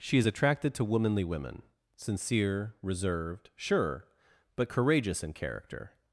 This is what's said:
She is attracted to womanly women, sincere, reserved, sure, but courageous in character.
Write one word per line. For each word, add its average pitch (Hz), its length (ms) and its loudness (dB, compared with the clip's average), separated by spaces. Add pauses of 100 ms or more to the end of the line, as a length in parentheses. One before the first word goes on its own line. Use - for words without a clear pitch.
She - 140 2
is 113 100 6
attracted 143 500 2
to 120 100 0
womanly 107 400 2
women, 71 360 -6 (360)
sincere, 104 840 -2
reserved, 90 760 -4
sure, 95 500 0 (480)
but 123 140 -2
courageous 123 560 2
in 78 80 -8
character. - 680 -10 (140)